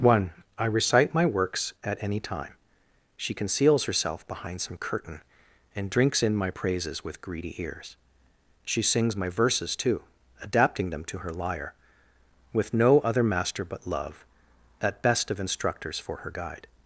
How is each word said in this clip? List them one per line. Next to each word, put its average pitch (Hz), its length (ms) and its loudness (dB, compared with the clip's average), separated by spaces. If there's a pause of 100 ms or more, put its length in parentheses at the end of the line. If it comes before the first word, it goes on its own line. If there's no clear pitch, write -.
One 110 300 6 (260)
I 110 80 -2
recite 113 480 4
my 170 140 2
works 95 460 -2 (100)
at - 180 -4
any 101 180 -2
time, 76 360 -8 (600)
she - 200 -6
conceals 135 500 2
herself - 460 -2
behind 90 320 -8
some - 160 -8
curtain, - 420 -6 (560)
and 95 140 -4
drinks 127 340 4
in 107 140 4
my 95 140 0
praises 90 540 -4
with - 200 -10
greedy 82 340 -8
ears. - 380 -10 (680)
She - 200 -2
sings 113 340 2
my 90 120 -2
verses 92 460 0
too, - 280 0 (400)
adapting 107 480 2
them 78 140 -6
to - 140 -10
her 85 140 -8
lyre, 87 400 -6 (800)
with 113 220 0
no 123 240 8
other 117 240 2
master 95 420 0
but - 220 -10
love, 76 360 -6 (580)
that 101 200 -2
best 120 300 2
of 98 80 -4
instructors, 92 600 -4
for 76 180 -8
her - 140 -10
guide. 82 360 -10 (200)